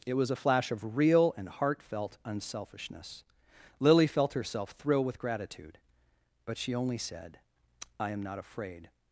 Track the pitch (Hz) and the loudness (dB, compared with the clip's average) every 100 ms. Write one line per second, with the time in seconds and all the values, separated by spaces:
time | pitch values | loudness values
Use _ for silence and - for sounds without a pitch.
0 | - 131 127 127 139 127 - 113 110 117 | -2 0 0 2 4 2 2 -6 -4 2
1 | 151 165 170 - 92 - 143 147 - 107 | 6 6 6 0 -10 -2 -2 -2 -6 -6
2 | 104 - 113 104 - 110 98 104 - 92 | -6 -8 -8 -8 -6 -10 -10 -14 -14 -14
3 | - - _ _ _ - - _ 139 165 | -16 -18 _ _ _ -20 -20 _ 6 8
4 | 156 - 139 131 107 110 101 - 143 139 | 6 2 0 -2 -6 -8 -10 -6 2 2
5 | 131 117 123 110 98 - 78 - _ _ | 2 -4 -6 -6 -8 -12 -16 -20 _ _
6 | _ _ _ _ - 113 - 123 127 117 | _ _ _ _ -10 -8 -4 -2 -2 -4
7 | - 82 85 - _ _ _ _ - - | -8 -10 -14 -20 _ _ _ _ -20 -8
8 | 104 104 98 98 - - 98 85 85 _ | -6 -4 -6 -8 -10 -10 -10 -12 -20 _
9 | _ | _